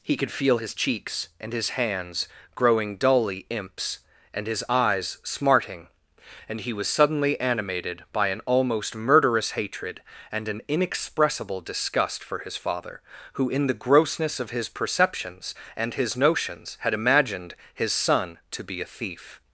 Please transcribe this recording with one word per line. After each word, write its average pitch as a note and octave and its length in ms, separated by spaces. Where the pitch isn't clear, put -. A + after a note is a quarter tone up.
He C3+ 160
could B2+ 140
feel C3+ 260
his A2+ 180
cheeks - 540
and A2+ 120
his A#2 180
hands F#2 580
growing A2 420
dully A2+ 540
imps, - 500
and G#2+ 120
his A2 220
eyes A2 560
smarting; A#2 640
and A2 140
he A#2 100
was G2+ 160
suddenly D3 500
animated F#2+ 680
by G#2 140
an G2 180
almost B2 500
murderous A#2+ 540
hatred F#2+ 500
and G#2+ 160
an G#2 200
inexpressible D3 920
disgust - 640
for F#2+ 140
his - 180
father, F2+ 460
who C3 160
in C#3 160
the C3 80
grossness D3 640
of A#2 120
his A#2 180
perceptions - 840
and A#2 200
his A#2+ 200
notions B2 640
had A2 140
imagined A2 600
his A2+ 180
son F#2+ 460
to - 140
be F#2 160
a F2 60
thief. - 560